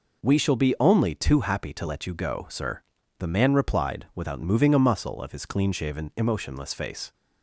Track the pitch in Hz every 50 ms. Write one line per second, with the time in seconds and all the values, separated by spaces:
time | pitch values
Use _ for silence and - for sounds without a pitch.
0 | _ _ _ _ - 127 143 147 - - 135 113 135 131 127 - 127 160 220 196
1 | 117 87 76 _ - - 143 147 - - 98 101 - 73 73 - 85 78 73 -
2 | - 92 87 85 85 76 57 50 - - - - 69 64 57 - _ _ _ _
3 | _ _ _ _ 92 85 85 98 123 135 139 139 131 - - 90 71 67 - -
4 | - _ _ - 82 78 71 62 78 87 104 117 143 147 147 139 131 127 107 -
5 | - - 50 - 65 - - 69 - - - 101 98 98 92 - 80 76 71 76
6 | 80 76 _ - 113 117 113 101 - - 65 67 71 - - - 71 - - -
7 | - - _ _ _ _ _ _